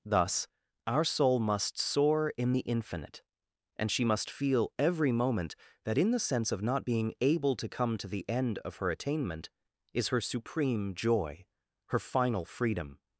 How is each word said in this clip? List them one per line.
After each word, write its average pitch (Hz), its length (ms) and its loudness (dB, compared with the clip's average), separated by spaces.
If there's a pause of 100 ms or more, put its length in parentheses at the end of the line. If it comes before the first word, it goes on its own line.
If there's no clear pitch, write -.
Thus 95 440 2 (400)
our 127 160 2
soul 131 360 4
must 107 400 0
soar 151 580 2
in 123 160 2
the 127 100 2
infinite, 110 640 -4 (540)
and 107 140 -2
she 123 140 0
must 110 240 0
feel 131 480 0
every 156 340 2
moment 117 440 0 (300)
that 110 120 0
in 196 140 4
the 247 80 0
sense 120 320 0
of 95 100 -2
not 120 260 -2
being 113 360 0
able 139 340 2
to 104 140 -6
come 117 280 -2
to 101 100 -8
the 95 200 -6
end 120 320 0
of - 180 -8
her 95 120 0
attainment 90 600 -4 (440)
is 117 160 -2
her 123 120 2
supreme 117 720 -2
joy, 90 520 0 (420)
her 165 120 0
final 123 460 0
freedom. 87 540 -4 (200)